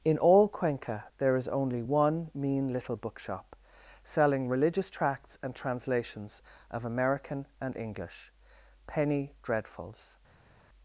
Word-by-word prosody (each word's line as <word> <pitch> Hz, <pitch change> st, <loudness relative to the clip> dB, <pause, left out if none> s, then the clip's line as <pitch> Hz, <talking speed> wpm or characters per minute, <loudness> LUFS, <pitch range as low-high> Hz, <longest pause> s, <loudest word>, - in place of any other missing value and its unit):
In 155 Hz, -1 st, +4 dB
all 190 Hz, +6 st, +9 dB
Cuenca 130 Hz, -, -3 dB
there 135 Hz, -1 st, +4 dB
is 130 Hz, -1 st, 0 dB
only 130 Hz, -3 st, -1 dB
one 150 Hz, +5 st, +2 dB
mean 135 Hz, -1 st, 0 dB
little 125 Hz, -1 st, -3 dB
bookshop, 105 Hz, -, -9 dB, 0.5 s
selling 140 Hz, -4 st, +3 dB
religious 155 Hz, +9 st, +2 dB
tracts 140 Hz, 0 st, -1 dB
and 130 Hz, -2 st, -7 dB
translations 120 Hz, -4 st, -3 dB, 0.3 s
of 120 Hz, 0 st, -6 dB
American 135 Hz, +4 st, -1 dB
and 130 Hz, -2 st, -5 dB
English" 105 Hz, -6 st, -9 dB, 0.5 s
penny 145 Hz, -2 st, -1 dB
dreadfuls." 110 Hz, -4 st, -6 dB
135 Hz, 115 wpm, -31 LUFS, 125-145 Hz, 0.5 s, all